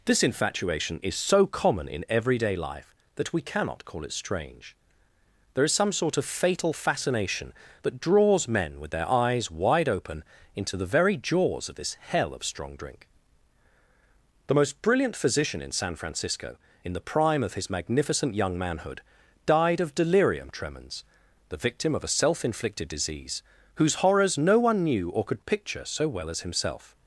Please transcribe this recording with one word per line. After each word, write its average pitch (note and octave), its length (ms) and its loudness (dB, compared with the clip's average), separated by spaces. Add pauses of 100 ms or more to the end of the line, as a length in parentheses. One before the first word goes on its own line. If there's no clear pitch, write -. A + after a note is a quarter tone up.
This A#3 180 4
infatuation F#2 800 -2
is F#2+ 120 -2
so G3 300 6
common G2+ 420 0
in D#2 220 -8
everyday A#2 460 2
life D2 400 -8 (220)
that - 160 -4
we E3 80 0
cannot C#3+ 440 -4
call D#2 180 -10
it - 80 -10
strange. C#2+ 640 -8 (800)
There C3 100 4
is D#3 100 4
some G3+ 180 4
sort E3+ 260 0
of C#3 80 0
fatal F3 480 0
fascination A#2 800 -2 (280)
that - 180 -4
draws G3+ 480 4
men E2 320 0
with D2+ 120 -10
their E2 180 -2
eyes A#2+ 420 2
wide B2+ 380 2
open F2 340 -4 (320)
into G2 220 -6
the F#2 80 -2
very E3+ 320 2
jaws C#3 500 0
of - 80 -12
this - 240 -8
hell A2+ 340 -2
of B1+ 120 -12
strong C#2+ 320 -8
drink. - 320 -14 (1400)
The C#3 80 4
most C#3+ 260 2
brilliant B3+ 360 2
physician C3 440 0
in C#2 120 -8
San F2 240 -4
Francisco, - 580 -8 (280)
in F2+ 100 -6
the F2 80 -6
prime D#3 400 2
of F#2+ 140 -4
his - 140 -6
magnificent A#2 680 0
young F#2+ 200 0
manhood, F2 460 -6 (460)
died E3 320 4
of E3 160 -4
delirium D#3+ 560 4
tremens, C2+ 520 -12 (460)
the - 140 -8
victim C3 320 0
of - 80 -4
a - 100 -4
self D3 320 2
inflicted G2+ 420 -4
disease, D2 540 -6 (340)
whose D#3 200 2
horrors G3 420 4
no F#3+ 220 6
one A3+ 240 2
knew G#2 260 0
or G#2+ 140 -2
could - 220 -4
picture - 400 -4
so - 220 -2
well E2+ 220 -4
as E2 120 -6
himself. E2+ 520 -6 (120)